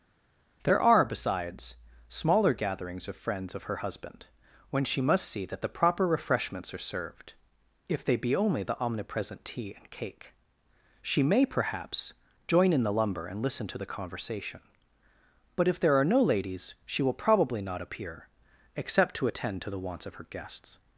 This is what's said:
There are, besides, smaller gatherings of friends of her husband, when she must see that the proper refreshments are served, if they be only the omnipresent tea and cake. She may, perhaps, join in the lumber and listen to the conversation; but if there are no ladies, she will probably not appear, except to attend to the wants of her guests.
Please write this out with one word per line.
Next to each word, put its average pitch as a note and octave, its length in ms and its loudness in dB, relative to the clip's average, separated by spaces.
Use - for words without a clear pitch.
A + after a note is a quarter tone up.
There - 180 4
are, A3 240 6
besides, F#2+ 680 -4
smaller F3+ 460 2
gatherings F#2 560 -4
of F#2+ 80 -8
friends F#2+ 380 -4
of F#2+ 80 -8
her G2+ 140 -4
husband, - 500 -8
when C#3 160 0
she - 160 -2
must D3+ 260 2
see - 200 -4
that - 160 -8
the - 120 -6
proper E3+ 320 2
refreshments B2+ 680 -2
are - 100 -10
served, - 480 -8
if - 160 -4
they C3 100 2
be A#2+ 200 0
only F3 280 0
the A2+ 160 -4
omnipresent G#2+ 640 -4
tea G#2 320 -8
and - 140 -20
cake. - 460 -12
She - 220 0
may, G#3 240 4
perhaps, - 680 -4
join F3+ 260 6
in C3 100 4
the G#2 100 2
lumber G2+ 320 0
and F#2+ 160 -8
listen B2 280 -2
to G2+ 100 -8
the G2 80 -6
conversation; F#2 760 -8
but F3 100 4
if F3+ 120 2
there D3 180 6
are C3+ 80 6
no A3+ 160 6
ladies, G2 540 0
she - 160 -4
will C3 140 4
probably C#3 480 4
not F#2 180 -6
appear, E2+ 480 -10
except - 400 2
to C3 120 0
attend G#2 360 -2
to G#2 100 -6
the F#2+ 80 -4
wants F2+ 260 -6
of F#2+ 100 -10
her E2 120 -16
guests. - 520 -12